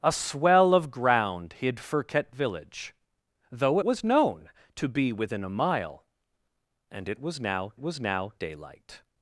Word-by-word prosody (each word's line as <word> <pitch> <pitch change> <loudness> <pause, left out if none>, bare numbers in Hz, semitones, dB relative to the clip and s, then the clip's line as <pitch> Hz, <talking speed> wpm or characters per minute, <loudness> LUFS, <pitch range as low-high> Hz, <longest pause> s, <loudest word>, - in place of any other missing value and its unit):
A 160 - +5
swell 180 +5 +5
of 175 -5 +4
ground 110 - +1
hid 130 +4 -3
Firket 145 -1 -2
village, 130 -7 -6 0.6
though 135 +7 +2
was 245 -1 0
known 275 +7 +2 0.3
to 145 - -3
be 130 -1 0
within 110 -2 -5
a 95 - -8
mile, 100 - -2 0.8
and 95 -2 -12
it 105 +5 -6
was 160 -1 -7
now 95 -2 -4
was 160 0 -6
now 95 -2 -3
daylight. 75 -1 -13
130 Hz, 145 wpm, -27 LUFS, 100-155 Hz, 0.8 s, A